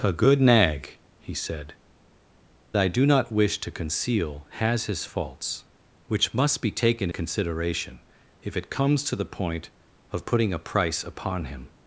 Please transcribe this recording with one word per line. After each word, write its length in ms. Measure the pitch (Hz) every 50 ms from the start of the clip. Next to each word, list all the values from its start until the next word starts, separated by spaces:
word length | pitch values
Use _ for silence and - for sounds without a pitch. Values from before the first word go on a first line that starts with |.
| -
"A 80 | 101
good 300 | 85 78 110 131 143 139
nag," 560 | 131 123 120 113 95 80 76 69 - - - _ _ _ _ _
he 160 | - - 90
said, 400 | - - - 82 78 73 76 - _ _ _ _ _ _ _ _ _ _ _ _ _ _ _ _ _ _ _ -
"I 120 | 104 95 92
do 180 | 87 120 135
not 240 | 143 143 135 120 -
wish 300 | 113 107 107 98 - -
to 100 | - -
conceal 760 | - - 87 80 - - - 123 120 104 85 76 73 73 - -
has 340 | - - 113 113 120 117 -
his 180 | - 95 - -
faults, 640 | - - 95 80 71 67 - - - - - - _ _ _ _ _ _ _ _ -
which 260 | 110 104 - - -
must 280 | 113 139 147 - -
be 100 | - 107
taken 380 | - - - 117 117 - 101
consideration 920 | 87 - - 85 80 - - 92 85 80 80 85 87 82 - - - 67 64 _ _ _ _ _ _ _ _
if 160 | - 104 90
it 120 | 92 87 -
comes 340 | - - 139 139 147 143 -
to 120 | - 123
the 80 | 98 92
point 460 | - - - 98 85 82 82 - - _ _ _ _ _ _ _ _
of 160 | - 87 -
putting 260 | - - 113 113 101
a 60 | 92
price 460 | 85 - - - 104 92 85 78 - -
upon 420 | 80 - - - 98 92 90 80
him. 280 | 65 73 67 64 - - _ _